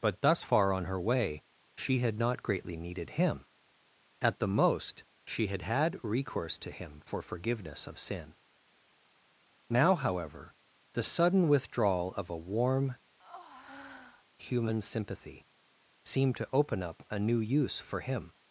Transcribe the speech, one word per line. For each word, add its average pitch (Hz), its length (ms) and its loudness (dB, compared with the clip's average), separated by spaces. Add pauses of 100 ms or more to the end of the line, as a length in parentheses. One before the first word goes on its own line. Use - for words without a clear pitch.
But 107 200 0
thus 156 220 4
far 98 300 4
on 92 140 0
her 92 140 -2
way 95 420 0 (340)
she 131 240 0
had 113 180 0
not 120 240 0
greatly 95 340 -2
needed 85 340 -6
Him: 107 360 0 (760)
at 117 180 2
the 104 80 2
most, 107 560 2 (220)
she - 200 -2
had 92 160 -4
had 131 400 -2
recourse 107 560 -2
to - 120 -8
Him 76 360 -12
for 92 160 -6
forgiveness 92 640 -6
of 85 120 -10
sin. 82 360 -6 (1300)
Now, 143 260 6
however, 85 600 -4 (400)
the 120 80 -2
sudden 175 460 4
withdrawal 101 680 2
of 90 160 -6
a 87 60 -4
warm, 123 600 0 (1400)
human 113 440 0
sympathy 98 640 -6 (580)
seemed 135 320 2
to - 160 -6
open 135 300 2
up 85 280 -8
a 107 80 -2
new 113 220 2
use 117 400 0
for - 220 -6
Him. 101 320 -6 (160)